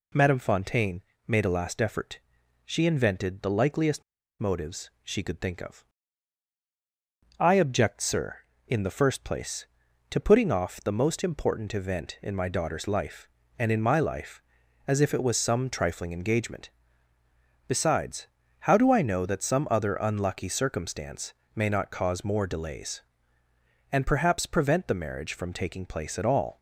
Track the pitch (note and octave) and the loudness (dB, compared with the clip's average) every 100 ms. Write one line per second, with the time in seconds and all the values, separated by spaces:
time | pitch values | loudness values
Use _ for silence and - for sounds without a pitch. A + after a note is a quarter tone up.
0 | _ D3 C#3+ C3 - G2 F#2+ B2 G2+ F2 | _ 4 4 4 2 0 2 0 0 -4
1 | _ _ - A2 G2 F2 F2 - A2+ - | _ _ 0 2 4 0 -2 -2 -2 -2
2 | - - _ _ _ _ - - E3+ D3+ | -6 -12 _ _ _ _ -6 0 2 4
3 | A#2 F#2+ F#2+ F#2+ G2 G2+ C#3+ D#3+ D#3+ D3 | 2 2 -4 -4 -2 2 2 2 0 -2
4 | _ _ _ _ G#2 F2 D#2 - - _ | _ _ _ _ -2 -2 -4 -10 -14 _
5 | - - F#2 E2+ F#2+ F2 - - _ _ | -8 -6 -4 -4 -4 -6 -12 -14 _ _
6 | _ _ _ _ _ _ _ _ _ _ | _ _ _ _ _ _ _ _ _ _
7 | _ _ _ - E3 G3 D3 B2 A2 - | _ _ _ 2 4 6 4 4 2 2
8 | - G2 A1+ - _ _ _ A#2 F#2 - | -2 -2 -2 -10 _ _ _ -2 -2 2
9 | C#3 - - D2 - - - _ _ _ | 0 0 -6 -6 -6 -12 -14 _ _ _
10 | _ C#3 - A3 G#3 F#2+ F2+ - - G#2 | _ -4 6 6 6 0 -2 -4 -4 0
11 | D3 - F#3 D3+ A#2+ - G#2+ G#2+ F#2+ F2+ | 0 0 -4 0 -2 -2 -4 -4 -4 -4
12 | E2+ - - G2 F2+ F#2 E2 - - G2+ | -6 -12 -6 -4 -2 -2 -4 -6 -2 -2
13 | D2 - - _ _ - A2+ A2 A2+ D#3 | -2 -12 -20 _ _ -4 0 2 2 2
14 | G#2 C2+ - - _ _ _ _ - C#3 | 0 -4 -10 -20 _ _ _ _ -2 2
15 | D3 C#3+ B2+ A2 - A#2+ C3 - F2 - | 2 2 0 0 0 0 -2 -2 -2 -2
16 | F2 E2+ F2+ A2+ - - - _ _ _ | -8 -4 0 0 0 -12 -16 _ _ _
17 | _ _ _ _ _ _ - C3 E3 A#2+ | _ _ _ _ _ _ -4 0 2 0
18 | C2+ - - _ _ _ - - C4 B3 | -2 -12 -18 _ _ _ 4 6 6 4
19 | B2+ F#2 F2+ G2 - C3+ D3+ A2 G#2 - | 4 0 0 -2 0 0 2 2 2 0
20 | G#2+ G#2 G2 - F#2 - C3+ G#2 E2+ - | -2 0 -2 -2 -6 -2 -2 -2 -6 -8
21 | C#2+ C#2 - _ _ - G#2+ G2+ - - | -10 -12 -14 _ _ -2 0 0 -2 -2
22 | F#2 F2+ G2+ G#2 G2 E2+ D#2+ B1 - - | -2 0 -2 -2 -2 -4 -6 -8 -10 -12
23 | _ _ _ _ _ _ _ _ _ C#3 | _ _ _ _ _ _ _ _ _ -2
24 | C3+ C#3+ F3 F3 - F3 C#3 E3+ - F#2+ | 2 2 2 0 0 0 2 0 0 -4
25 | D2+ C2 D2+ - F2+ F2 F#2 F#2+ F2+ E2 | -4 -8 -8 -6 -8 -4 -6 -6 -8 -8
26 | D#2 - G#2+ C3+ B1 - | -6 -2 0 0 -2 -8